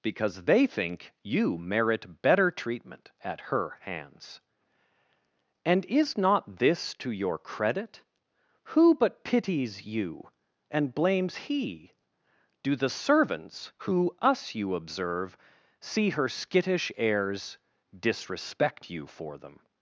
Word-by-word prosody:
because 105 -4 -3
they 255 - +7
think 90 - -5
you - - +1
merit 105 -1 -1
better 185 -1 +6
treatment 120 -6 -8
at - - -7
her - - -3
hands: - - -11 1.2
And 180 +2 +4
is 290 +5 +2
not 190 - +2
this 170 - +2
to 125 - -6
your 100 -2 -2
credit? 190 - -3 0.7
Who 330 +1 +9
but 235 -8 0
pities 140 - -1
you, 105 -6 -5 0.4
and 145 -4 0
blames 185 +3 0
he? 275 - -4 0.7
Do 140 +1 +1
the 135 0 0
servants, 295 - +1
who, 180 -1 +1
us 265 +1 +2
you 100 -4 -2
observe, 90 +2 -5 0.4
see 215 -2 0
her 145 -6 0
skittish 180 +7 0
airs, 100 -3 -1 0.4
disrespect - - -2
you 80 -5 -9
for 75 -3 -12
them? - - -20
130 Hz, 120 wpm, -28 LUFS, -, 1.2 s, Who